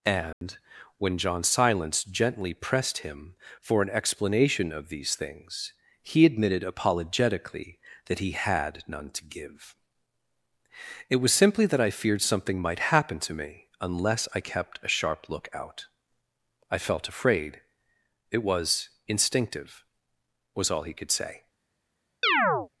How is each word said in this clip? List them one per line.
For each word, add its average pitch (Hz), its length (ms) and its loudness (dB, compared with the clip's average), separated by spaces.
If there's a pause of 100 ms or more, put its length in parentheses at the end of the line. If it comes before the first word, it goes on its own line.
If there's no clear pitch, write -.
And, 90 520 -2 (400)
when 92 200 0
John 87 260 0
Silence 98 600 2
gently 98 500 -2
pressed - 460 -2
him 78 360 -12 (240)
for 110 220 2
an 98 80 2
explanation 104 800 2
of 76 180 -10
these 73 260 -6
things, - 580 -12 (280)
he 160 240 6
admitted 107 380 2
apologetically 92 1160 -2 (260)
that - 140 -4
he 98 120 -2
had 78 560 -2
none 73 240 -10
to - 140 -12
give. 73 500 -16 (1300)
"It 131 80 4
was 127 160 4
simply 202 320 6
that 147 160 2
I 107 100 4
feared 104 300 0
something 95 400 0
might 87 180 -2
happen 147 400 2
to - 140 -6
me 76 340 -10 (140)
unless 92 520 -2
I 101 60 -2
kept - 420 -6
a - 60 -6
sharp - 420 -2
look - 240 -8
out. - 340 -14 (840)
I 95 60 0
felt 87 320 -2
afraid. 82 520 0 (680)
It 117 120 -2
was 90 460 0 (180)
instinctive," - 760 -2 (720)
was 98 160 0
all 80 120 -2
he 80 100 -8
could - 180 -8
say. - 320 -4 (1400)